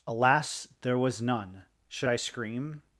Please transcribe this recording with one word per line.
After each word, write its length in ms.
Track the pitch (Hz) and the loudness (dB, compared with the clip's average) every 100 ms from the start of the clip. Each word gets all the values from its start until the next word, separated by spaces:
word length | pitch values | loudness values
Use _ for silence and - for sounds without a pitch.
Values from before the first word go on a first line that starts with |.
| - | -4
Alas, 600 | 117 127 147 143 - - _ | 4 6 6 2 -8 -12 _
there 160 | 127 123 | 0 2
was 240 | 131 107 | 2 0
none! 420 | 120 120 95 95 - _ _ | -2 -2 -6 -16 -20 _ _
Should 220 | - | -4
I 120 | 131 120 | 0 0
scream? 680 | - - 110 120 151 156 _ | -2 -6 -6 -6 -8 -10 _